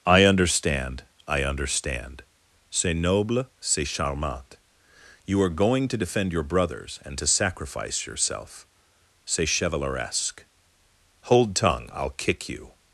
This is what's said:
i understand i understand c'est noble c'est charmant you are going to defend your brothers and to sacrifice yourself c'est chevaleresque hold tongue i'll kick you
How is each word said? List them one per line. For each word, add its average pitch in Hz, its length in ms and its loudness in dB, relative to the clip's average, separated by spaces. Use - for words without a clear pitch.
i 92 180 8
understand 78 800 2
i 71 160 0
understand 65 800 -4
c'est 87 260 0
noble 104 540 2
c'est - 260 -2
charmant 71 720 -4
you 98 160 2
are 92 80 4
going 117 400 2
to 123 80 -4
defend 98 360 -2
your 82 100 0
brothers 76 640 -2
and 71 120 -10
to 71 100 -2
sacrifice - 800 -2
yourself - 600 -6
c'est - 220 -2
chevaleresque 71 1000 -4
hold 120 300 4
tongue 62 360 0
i'll 69 200 -6
kick - 360 -4
you - 280 -14